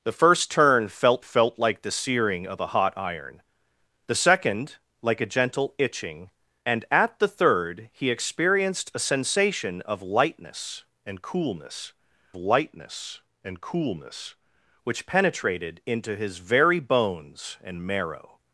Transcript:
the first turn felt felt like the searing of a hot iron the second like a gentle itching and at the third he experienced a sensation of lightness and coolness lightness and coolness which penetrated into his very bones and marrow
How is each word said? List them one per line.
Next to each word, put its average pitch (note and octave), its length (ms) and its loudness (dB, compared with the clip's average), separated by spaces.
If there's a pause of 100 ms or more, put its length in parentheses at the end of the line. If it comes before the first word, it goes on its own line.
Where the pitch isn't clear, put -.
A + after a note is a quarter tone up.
the A2+ 80 -2
first E3+ 380 4
turn C3 380 4
felt B2 380 2
felt A#2+ 400 2
like A2+ 240 0
the G2+ 100 -6
searing G#2 560 -2
of F#2+ 120 -10
a E2+ 80 -2
hot G2 280 2
iron E2+ 460 -8 (640)
the A#2 100 -2
second D3 640 2 (240)
like A#2 180 0
a A#2 60 0
gentle B2+ 520 0
itching F#2 520 -4 (360)
and A#2 240 0
at F#3+ 300 2
the G#3 80 2
third G#2+ 640 0
he C3+ 180 -2
experienced F#3+ 840 -2
a A#2+ 60 -6
sensation C3+ 840 -2
of G#2 200 -6
lightness G2+ 840 -2 (220)
and G2 160 -10
coolness G#2+ 720 -6 (420)
lightness F#2+ 840 -2 (240)
and F#2 160 -10
coolness G2+ 760 -6 (460)
which - 240 -6
penetrated F#2 800 0
into A2+ 280 -2
his G2 240 -6
very C#3 400 4
bones G2 840 -2
and F2 220 -8
marrow F2+ 540 -6 (140)